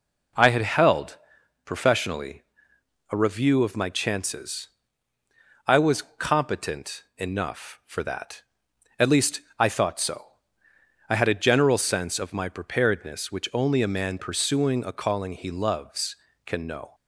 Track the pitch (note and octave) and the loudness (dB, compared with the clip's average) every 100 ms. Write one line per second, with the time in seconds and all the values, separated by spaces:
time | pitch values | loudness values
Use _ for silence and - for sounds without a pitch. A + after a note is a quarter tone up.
0 | _ _ _ - B2 A#2+ A2 - D#3+ D#2+ | _ _ _ 6 6 6 0 4 4 4
1 | - - _ _ _ _ - - C3 A#2 | -2 -16 _ _ _ _ -12 0 2 2
2 | - D2+ C#2 C#2+ _ _ _ _ _ _ | -2 -6 -8 -14 _ _ _ _ _ _
3 | _ G#2+ G#2+ G2 C#3 C3+ A2+ G#2+ F#2 - | _ 0 0 2 2 2 2 -2 -4 -2
4 | A#2 G2+ F#2 - - - - _ _ _ | -2 -2 -4 -8 -10 -12 -12 _ _ _
5 | _ _ _ _ _ _ - C3+ D#3 C3+ | _ _ _ _ _ _ 4 4 4 0
6 | - _ - D3+ C#3+ G2 - D2 - - | -4 _ 2 2 2 -4 -4 -8 -10 -16
7 | _ - F#2 G2 D#2+ - - - _ - | _ -8 -4 -2 -4 -8 -16 -20 _ -6
8 | D2+ C2 - - _ _ _ _ _ - | -6 -8 -12 -18 _ _ _ _ _ 0
9 | B2 C#3+ B2+ - _ - A2+ - F#2 - | 4 4 2 -4 _ 0 0 2 -2 0
10 | - - - _ _ _ _ _ _ _ | -6 -8 -14 _ _ _ _ _ _ _
11 | _ G#2+ A2+ G2+ B2 B2 C#3+ A#2 - G2 | _ 2 2 4 4 6 6 4 0 -2
12 | F2 - F#2+ G2+ F#2 - F2 - B2 F#2+ | -4 -6 -6 -6 -6 -8 -6 0 2 0
13 | D#2 D2 - F#2+ - A#2+ C3+ C3+ G#2 G2 | -6 -10 -8 -8 -6 -2 0 0 0 -2
14 | F#2+ F#2+ - F2+ - C#3+ C#3+ B2+ F#2 - | -4 -6 -6 -4 -2 0 0 0 -4 -4
15 | - G2+ F#2+ F2 F#2+ F2 G#2+ E2 C#2+ - | -2 -2 -4 -8 -8 -4 -2 -4 -6 -8
16 | - - _ _ - F2 D#2+ D2 - _ | -8 -10 _ _ -8 -6 -6 -10 -12 _